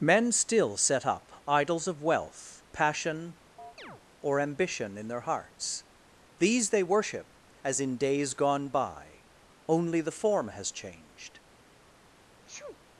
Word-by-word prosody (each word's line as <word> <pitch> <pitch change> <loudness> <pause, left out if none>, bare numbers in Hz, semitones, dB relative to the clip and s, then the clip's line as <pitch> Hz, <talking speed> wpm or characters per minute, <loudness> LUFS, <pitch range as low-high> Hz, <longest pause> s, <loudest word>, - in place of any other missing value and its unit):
"Men 210 +10 +6
still 215 - +4
set - - +4
up - - -2 0.2
idols 145 +4 +2
of 170 -6 -4
wealth, 160 +1 -2
passion, 160 +2 -1 0.8
or 140 0 +1
ambition 145 - -3
in 105 +1 -10
their 120 +1 -6
hearts. - - -4 0.5
These 215 +4 +4
they 210 -4 +4
worship 205 +4 -1 0.3
as 135 -1 +1
in 135 -2 -2
days 140 +1 0
gone 140 0 +1
by, 140 - -4 0.5
only 165 +1 +2
the 160 0 -4
form 195 - 0
has 100 -1 -6
changed." 85 -6 -15
150 Hz, 120 wpm, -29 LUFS, 135-170 Hz, 0.8 s, Men